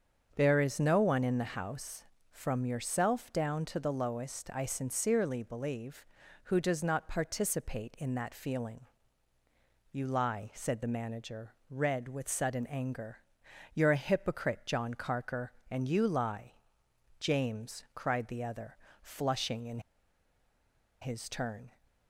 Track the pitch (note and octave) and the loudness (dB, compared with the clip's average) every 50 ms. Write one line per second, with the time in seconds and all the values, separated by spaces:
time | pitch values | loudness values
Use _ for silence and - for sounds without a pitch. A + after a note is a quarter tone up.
0 | _ _ _ _ _ _ - - C#3+ C#3+ C#3+ C#3+ C#3+ C#3 - - D3 D3+ E3 G3 | _ _ _ _ _ _ 2 4 6 6 8 6 4 2 2 2 4 6 6 6
1 | A3 F#3 C#3 B2+ B2+ B2 B2 B2 A#2+ A2+ - A2+ F#2 G2 B2 C3+ - - - - | 6 6 4 4 4 2 2 2 0 -2 -4 -6 -6 -6 -6 -8 -8 -10 -12 -14
2 | - - - _ - _ - - - D3+ C3 B2+ B2+ B2 B2 A#2 - - - - | -16 -20 -20 _ -20 _ -20 -6 -2 0 0 2 0 0 -2 -2 -2 -2 2 4
3 | F3 G#3 A#3+ A#3+ - - - E3+ D#3 D3 D3+ D#3 D#3+ - - E3+ C#3+ D3 C#3 C3 | 4 4 2 0 -4 -2 0 0 0 2 0 -2 -4 -2 -4 -2 0 0 0 0
4 | B2 A#2+ A#2 A#2 B2+ C3+ - - - - - C3 C3+ B2 - - C3+ B2 - - | 0 -2 -2 -4 -6 -6 -8 -10 -10 -6 -4 -4 -2 -2 -2 -2 -2 -2 -2 0
5 | - G#3+ A3+ A#3 G3+ D3 C3 A#2+ A2+ - A#2+ A#2+ C3 D3 C#3 A2+ A2+ C3 C#3+ - | 2 2 4 4 2 2 0 -4 -4 -6 -6 -4 -4 -4 -4 -4 -6 -10 -12 -14
6 | - - - - - - - - - - F#3+ F3+ D#3+ F3+ F3 D#3 E3+ E3 D#3+ D#3 | -20 -20 -20 -20 -20 -20 -20 -20 -2 2 2 2 4 2 0 2 2 2 0 0
7 | - - - E3+ D#3+ - - - G#3 - - D#3 - - - A#2 G#2+ A#2+ - - | 0 -2 -2 -2 0 -2 0 -2 0 0 0 0 -2 -2 -4 -4 -4 -6 -6 -4
8 | D3+ C3 B2+ B2 A#2+ - - - - C#3+ C3 B2+ A#2+ A2 A2+ A#2+ B2+ - _ _ | -2 0 0 0 -2 -4 -8 -6 -4 -2 -2 -2 -2 -6 -8 -12 -18 -20 _ _
9 | _ _ _ _ _ _ _ _ _ _ _ _ _ _ _ _ _ _ - C#3 | _ _ _ _ _ _ _ _ _ _ _ _ _ _ _ _ _ _ -4 -4
10 | C3+ C3 C3 B2+ B2 A#2+ A2 G2+ F#2+ A2 - - - - B2 A2+ - A#2+ A#2 A#2 | -2 2 2 4 4 2 2 -2 -6 -10 -10 -4 -2 -2 0 0 0 -2 0 0
11 | A#2 A2+ A2+ A#2 A2+ - A#2 A2 A2+ A2 _ _ _ _ C3+ C3 D3 C#3+ C3+ B2+ | -2 -4 -6 -6 -8 -8 -10 -10 -10 -14 _ _ _ _ -2 0 2 2 2 0
12 | B2 C3 B2+ C#3 C3 - - - C#3+ C3 C3 B2 A#2+ - D3 C3+ B2+ C3 B2+ - | -4 -6 -8 -6 -4 -4 -2 0 0 0 0 0 -2 -2 -2 -2 -2 -2 -2 -4
13 | A2+ A2 - - _ _ _ _ _ - - - - - - D#3 D#3 D3+ D3 C#3 | -6 -10 -12 -16 _ _ _ _ _ -20 -20 -20 -20 -6 2 6 6 6 6 6
14 | - - G3 - - - D3 - - C3+ A2 - - - - A#2+ A#2 A#2 A#2+ - | 4 4 2 4 4 -2 -2 0 -2 -2 -2 -2 -2 -2 0 0 0 -2 -4 -4
15 | - - B2+ B2 - - C3+ B2 B2 - - - _ - B2+ C3 C3 C3 D#3+ G3+ | -2 -2 -2 -2 -2 -4 -4 -4 -4 -6 -10 -20 _ -4 -2 -2 0 2 4 4
16 | A3+ A3 E3 C3 A#2+ A2+ G#2 G#2 - - - - _ _ _ _ _ _ _ _ | 4 4 4 2 2 2 -2 -6 -10 -18 -20 -20 _ _ _ _ _ _ _ _
17 | _ _ - - - - D3 C#3 C3 A#2+ A2 G#2+ A2+ - - - - _ _ - | _ _ -12 -4 0 2 2 4 2 0 -2 -4 -8 -10 -12 -14 -14 _ _ -4
18 | - C#3 B2 B2 A2+ A#2 A#2+ A#2+ A#2+ A#2+ A2+ A#2 A2 - - - - - - _ | 0 0 0 0 0 -4 -6 -4 -4 -4 -4 -6 -10 -12 -14 -20 -20 -20 -20 _
19 | - - - - C#3+ C3+ C3 - - - B2+ A#2 A#2+ A#2 A#2 A#2 - _ _ _ | -20 -18 -6 0 0 0 2 2 0 -2 -2 -4 -4 -6 -8 -8 -10 _ _ _
20 | _ _ _ _ _ _ _ _ _ _ _ _ _ _ _ _ _ _ _ _ | _ _ _ _ _ _ _ _ _ _ _ _ _ _ _ _ _ _ _ _
21 | - C3 A#2 A2+ - - - - B2+ A#2 G#2+ D#2 C3+ B2 _ _ _ _ _ _ | -8 -6 -6 -6 -8 -8 -4 -2 -2 -2 -2 -8 -12 -16 _ _ _ _ _ _
22 | _ | _